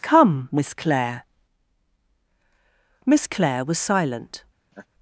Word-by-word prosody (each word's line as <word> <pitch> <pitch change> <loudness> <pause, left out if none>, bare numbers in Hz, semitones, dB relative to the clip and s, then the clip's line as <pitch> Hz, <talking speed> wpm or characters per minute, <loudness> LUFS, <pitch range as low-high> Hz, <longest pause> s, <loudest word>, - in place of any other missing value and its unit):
Come, 170 - +5
Miss 145 -1 -2
Clare." 125 -6 -2 1.8
Miss 295 +2 +4
Clare 135 - -1
was 165 +1 -2
silent. 160 - -3
145 Hz, 85 wpm, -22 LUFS, 130-190 Hz, 1.8 s, Come